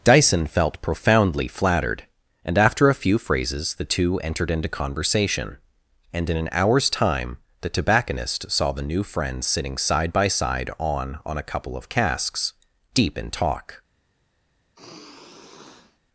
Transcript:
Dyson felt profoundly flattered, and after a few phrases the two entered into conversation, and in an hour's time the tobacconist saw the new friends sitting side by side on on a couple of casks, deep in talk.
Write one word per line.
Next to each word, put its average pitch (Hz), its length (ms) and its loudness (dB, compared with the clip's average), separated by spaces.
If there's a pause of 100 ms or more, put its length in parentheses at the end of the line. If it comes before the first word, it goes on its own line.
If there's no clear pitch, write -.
Dyson 117 440 6
felt - 340 0
profoundly 87 640 2
flattered, 73 580 0 (380)
and 85 140 0
after 110 320 6
a 139 60 2
few 98 240 2
phrases 67 560 -2
the 82 100 -8
two 90 340 0
entered 80 300 -4
into 80 180 0
conversation, 76 920 -2 (540)
and 85 160 -2
in 82 100 0
an 80 140 -2
hour's 107 380 2
time 65 480 0 (240)
the 87 80 -6
tobacconist 87 800 -2
saw 73 200 0
the 69 100 -8
new 80 220 -2
friends 67 420 -4
sitting 67 320 -4
side 80 340 0
by 98 160 2
side 64 520 -2
on 71 440 -4
on 76 140 -6
a 73 60 -6
couple - 340 -8
of 64 120 -12
casks, - 640 -2 (420)
deep 87 220 2
in 57 120 -8
talk. - 480 -4 (2500)